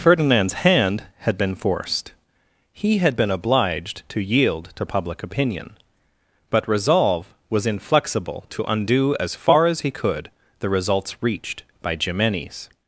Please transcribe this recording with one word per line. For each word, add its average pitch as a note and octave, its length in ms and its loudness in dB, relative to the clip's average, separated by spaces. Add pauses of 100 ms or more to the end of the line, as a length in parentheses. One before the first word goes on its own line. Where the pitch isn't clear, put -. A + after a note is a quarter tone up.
Ferdinand's C#3 520 4
hand A2 500 2 (160)
had G2+ 180 -2
been G2 160 0
forced; - 600 -4 (600)
he G#3+ 240 -2
had E3+ 180 2
been A2 140 2
obliged F#2+ 800 0
to - 100 -4
yield G2 540 0
to - 100 -6
public F2 380 -4
opinion, A2 540 -4 (760)
but A2+ 180 0
resolve G#2+ 680 2 (160)
was G#2+ 160 0
inflexible G#2 800 -2
to - 200 -6
undo A#2+ 500 0
as F2+ 160 -4
far D3+ 320 4
as E3 140 -2
he C#3 100 -2
could D#2+ 400 -4 (300)
the G#2 80 -2
results F#2+ 520 0
reached - 440 -4 (180)
by E2 140 -2
Ximenes. F#2 720 -2 (200)